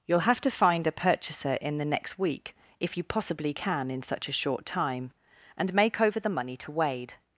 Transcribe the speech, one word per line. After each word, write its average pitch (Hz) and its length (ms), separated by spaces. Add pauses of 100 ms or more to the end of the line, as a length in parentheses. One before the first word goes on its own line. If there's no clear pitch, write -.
You'll 170 140
have 220 220
to 262 100
find 170 360
a 160 40
purchaser - 640
in 147 220
the 147 80
next - 340
week - 360 (240)
if - 180
you 175 60
possibly 156 500
can 143 400
in 131 120
such - 260
a 143 40
short - 320
time, 127 460 (460)
and 185 160
make 208 260
over 220 200
the 214 100
money 127 280
to - 140
Wade. 139 440 (220)